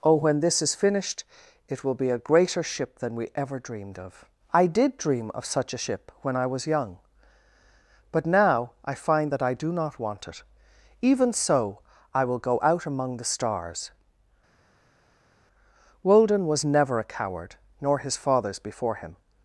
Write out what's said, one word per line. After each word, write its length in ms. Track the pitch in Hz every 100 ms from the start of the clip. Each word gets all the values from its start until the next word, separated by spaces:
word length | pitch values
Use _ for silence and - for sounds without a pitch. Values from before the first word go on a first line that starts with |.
Oh, 120 | 156
when 240 | 156 156 147
this 220 | 170 -
is 120 | 151
finished 500 | - 202 202 190 - - - - _ _
it 140 | 135
will 100 | 135
be 160 | 123 127
a 80 | 120
greater 460 | - 160 185 180
ship 360 | 160 - 135 _
than 160 | 120
we 140 | 117 117
ever 240 | - 135 135
dreamed 400 | - 110 98 92
of. 260 | 92 - - _ _
I 160 | 170 180
did 300 | 180 277 -
dream 340 | 160 123 110
of 120 | -
such 280 | - 139 127
a 100 | 123
ship 300 | - 101 - _
when 140 | 139 127
I 100 | 127
was 220 | 131 151
young. 300 | 156 113 87 _ _ _ _ _ _ _ _ _ _ _
But 140 | 165
now 460 | 165 185 202 120 123 _
I 100 | -
find 380 | 135 - 156 151
that 120 | 135
I 120 | 127
do 180 | 127 156
not 260 | 175 156 -
want 300 | 107 104 -
it. 160 | - - _ _ _ _ _
Even 300 | 247 269 247
so, 480 | 214 - 143 104 101 _ _ _
I 100 | 135
will 140 | 127 123
go 220 | 127 123
out 240 | 151 170 160
among 300 | 135 127 123
the 80 |
stars. 680 | 120 - 120 98 85 - - _ _ _ _ _ _ _ _ _ _ _ _ _ _ _ _ _ _ _ _ _
Wolden 440 | 185 208 220 208 170
was 160 | 151
never 380 | 151 147 135 117
a 40 |
coward, 520 | 104 - 101 87 87 - _ _
nor 180 | 143 143
his 160 | 143
fathers 440 | - - 131 101 95
before 360 | 104 - 117
him." 220 | 107 80 87 _ _